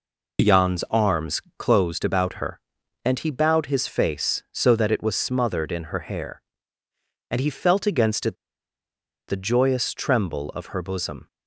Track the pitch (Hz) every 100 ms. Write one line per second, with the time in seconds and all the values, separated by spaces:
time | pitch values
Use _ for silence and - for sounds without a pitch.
0 | _ _ _ - 104 95 92 90 - 113
1 | 104 82 80 - _ _ - 110 87 82
2 | 98 92 92 - - - _ _ _ _
3 | 123 127 160 131 156 160 143 135 - -
4 | 92 73 - - _ - 127 113 107 107
5 | 107 - - 127 120 85 78 85 80 92
6 | - 92 71 - _ _ _ _ _ _
7 | _ _ _ 123 143 - 175 196 214 147
8 | 110 - 117 - _ _ _ _ _ _
9 | _ _ _ 98 98 120 135 127 - -
10 | - 123 92 76 73 82 - 95 87 95
11 | - 71 - _